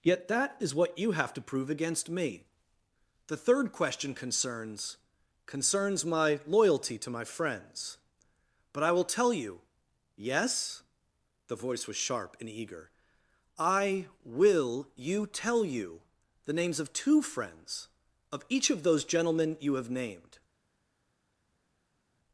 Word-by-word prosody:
Yet 180 +1 +3
that 250 +6 +1
is 185 -9 -2
what 175 +2 +1
you 215 +5 +1
have 155 -8 0
to - - -8
prove 135 +1 -4
against 165 +1 -1
me. 160 - -4 0.8
The 155 - -5
third 245 - +3
question 150 -4 -2
concerns... 115 -4 -3 0.5
concerns 190 +7 +2
my 155 -3 +3
loyalty 165 - +4
to 110 - -7
my 115 -1 -6
friends. - - -5 0.8
But 145 - -2
I 165 - +5
will 180 +1 +4
tell 240 +8 +3
you"" 100 - -6 0.5
Yes?" - - 0 0.6
(The - - -5
voice 125 0 -5
was - - -7
sharp - - -2
and 115 - -11
eager.)" 110 0 -12 0.7
I 195 -1 +2 0.2
will 135 - +3
you 190 +11 -2
tell 230 +3 +1
you 115 - -6 0.4
the 145 - -3
names 170 -1 0
of 150 -4 -6
two 300 +2 +5
friends - - -7 0.4
of - - -9
each 265 +3 +4
of 300 - 0
those 160 -5 +4
gentlemen 160 -1 +1
you 145 -1 0
have 130 -3 -5
named." 120 -9 -7
160 Hz, 135 wpm, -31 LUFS, 130-190 Hz, 0.8 s, I